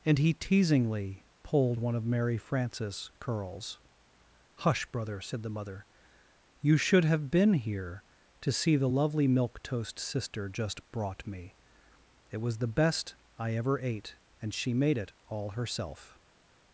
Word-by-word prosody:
and 155 -1 +6
he 160 +4 +5
teasingly 120 - +2 0.2
pulled 125 -5 +2
one 120 +1 -1
of 115 -1 -2
Mary 120 -1 +1
Frances' 115 -5 -4
curls. 105 -6 -6 0.8
"Hush, - - +2
Brother!" 110 -4 -6
said 115 +4 -6
the 115 - -6
mother, 100 -2 -9 0.7
"you 150 +2 +6
should 180 +3 +6
have 155 -3 +2
been 195 +4 +6
here 100 - -4 0.4
to - - 0
see 160 -3 +4
the 135 -2 +2
lovely 145 +2 +3
Milk 125 -2 +2
Toast 115 -4 -5
Sister 100 -2 -4
just 100 0 -4
brought 100 -5 -6
me. 90 -4 -11 0.8
It 110 - -6
was 120 -2 -2
the 125 0 -1
best 155 +8 +2 0.2
I 115 0 -3
ever 135 +4 0
ate 120 -5 -5 0.3
and 105 -2 -6
she 125 - -1
made 145 +4 +3
it 95 - -7
all 105 -1 -6
herself." 120 +1 -6
120 Hz, 150 wpm, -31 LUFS, 105-140 Hz, 0.8 s, and